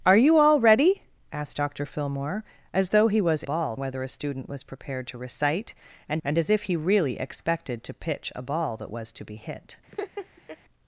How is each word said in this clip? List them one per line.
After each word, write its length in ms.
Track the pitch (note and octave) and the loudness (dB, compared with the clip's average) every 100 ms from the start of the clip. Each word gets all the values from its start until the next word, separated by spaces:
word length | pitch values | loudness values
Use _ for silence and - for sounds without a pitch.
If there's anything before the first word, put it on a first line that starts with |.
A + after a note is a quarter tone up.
"Are 140 | F#3 G3+ | 6 6
you 220 | C#4 D#4+ | 6 6
all 200 | D4+ D4 | 6 6
ready?" 440 | A3+ A3 D#4+ G4 _ _ _ | 6 6 4 2 _ _ _
asked 260 | D3 D3 - | -8 -6 -2
Doctor 280 | C#3+ - | -4 -4
Fillmore, 580 | C#3+ - C#3+ C#3 C#3 G3+ - _ _ | -6 -4 -4 -4 -4 -6 -10 _ _
as 160 | F#3 F#3+ | -2 2
though 180 | G#3+ A3 | 4 4
he 140 | G#3+ | 2
was 220 | E3+ D#3 | 2 0
ball 340 | - D#3+ C#3+ A2+ | -2 -2 -2 -4
whether 240 | C3+ C3+ | -6 -6
a 60 | C3 | -6
student 400 | - D3 C3 - | -4 -4 -4 -8
was 160 | C#3 | -10
prepared 420 | - C3+ - C3 B2+ | -10 -14 -8 -8 -8
to 100 | A#2 | -10
recite, 560 | B2 - C#3+ E3+ - - - - - | -8 -2 0 0 -6 -14 -20 -20 -6
and 120 | D#3 | -4
and 120 | C#3+ D3+ | 0 0
as 140 | D#3+ | 2
if 140 | G#3+ | 0
he 120 | - E3+ | 0 -2
really 440 | D#3 G#3 C#3+ A#2 | 2 2 2 -2
expected 640 | C3+ - - E3+ - A#2+ | -6 -4 -2 -4 -4 -8
to 100 | - | -8
pitch 380 | A#2+ - D3 - | -8 -6 -6 -6
a 80 | - | -10
ball 340 | B2+ D#3 D3 A2 | -6 -4 -4 -6
that 120 | G#2+ | -8
was 220 | A#2 A2 | -8 -8
to 120 | - | -10
be 120 | G#2+ G#2+ | -12 -12
hit. 400 | - - - - _ - F4 - - _ - D#4 _ _ | -10 -12 -12 -16 _ -10 -10 -10 -14 _ -20 -20 _ _